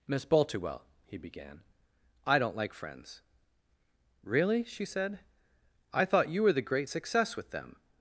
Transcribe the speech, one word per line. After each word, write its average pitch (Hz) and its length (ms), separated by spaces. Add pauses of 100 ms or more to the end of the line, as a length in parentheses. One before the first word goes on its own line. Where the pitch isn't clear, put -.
"Miss 139 180
Bultiwell," 95 580 (220)
he - 120
began, 78 440 (640)
"I 139 140
don't 113 160
like 107 180
friends." - 480 (1000)
"Really?" 180 400
she 214 220
said. 196 340 (720)
"I 185 120
thought 180 240
you 185 140
were 202 100
the 135 80
great 135 280
success - 500
with - 160
them." 65 260 (240)